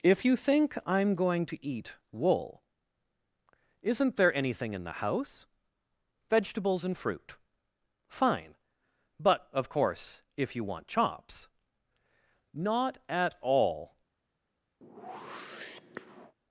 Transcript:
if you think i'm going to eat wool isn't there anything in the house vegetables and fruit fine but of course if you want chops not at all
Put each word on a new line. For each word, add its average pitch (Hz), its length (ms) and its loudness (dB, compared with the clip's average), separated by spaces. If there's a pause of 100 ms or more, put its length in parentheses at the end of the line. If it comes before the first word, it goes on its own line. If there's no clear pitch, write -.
if 190 220 6
you 254 140 6
think 285 480 2
i'm 196 280 2
going 175 340 0
to - 140 -10
eat 135 360 -8 (120)
wool 107 540 -2 (1160)
isn't 247 340 0
there 180 180 6
anything 127 380 -2
in 92 140 -6
the 82 180 -6
house 175 420 -4 (840)
vegetables 190 560 0
and 185 100 -2
fruit - 400 -6 (720)
fine 160 480 -2 (640)
but 160 320 2
of 135 160 -2
course - 540 -2 (160)
if 135 180 -4
you 117 80 -4
want 87 240 -8
chops - 600 -4 (1040)
not 220 460 -2 (100)
at 175 320 -2
all 104 540 0 (2500)